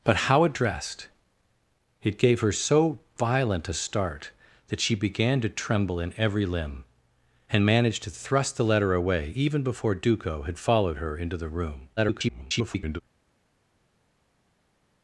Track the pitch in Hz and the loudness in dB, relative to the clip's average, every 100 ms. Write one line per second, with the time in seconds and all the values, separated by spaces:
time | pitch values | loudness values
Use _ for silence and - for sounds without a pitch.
0 | - 110 - 135 170 135 120 92 - - | 2 2 4 4 4 2 -2 -2 -10 -14
1 | - _ _ _ _ _ _ _ _ _ | -18 _ _ _ _ _ _ _ _ _
2 | 113 - 123 117 110 95 - 151 160 113 | -4 4 4 4 2 0 2 4 4 -2
3 | _ - 117 131 123 90 76 85 - 107 | _ -4 0 0 0 -2 -4 -6 -4 -2
4 | 92 71 - _ _ _ _ 110 - 110 | -2 -6 -16 _ _ _ _ -6 -2 0
5 | 104 98 113 135 110 - - 107 98 87 | 0 0 0 0 -2 -6 -2 0 0 -2
6 | 87 - 110 101 95 87 73 67 - _ | -4 -2 0 0 -2 -2 -4 -10 -16 _
7 | _ _ _ _ _ 104 101 117 120 104 | _ _ _ _ _ 2 4 4 2 -2
8 | 98 - - 135 135 - 110 107 98 90 | -10 -12 0 0 0 0 2 4 4 2
9 | 90 87 73 98 147 147 131 - 113 92 | 2 0 -2 -2 0 0 -2 -2 -2 0
10 | 120 107 87 78 78 82 - 113 92 73 | 2 2 -2 -6 -6 -4 2 2 2 -2
11 | 78 76 85 85 80 80 82 71 - - | -6 -6 -6 -6 -6 -4 -6 -8 -8 -2
12 | 107 107 120 - - - 110 92 80 76 | 0 0 -4 -4 -6 -4 -2 -4 -6 -8
13 | _ _ _ _ _ _ _ _ _ _ | _ _ _ _ _ _ _ _ _ _
14 | _ _ _ _ _ _ _ _ _ _ | _ _ _ _ _ _ _ _ _ _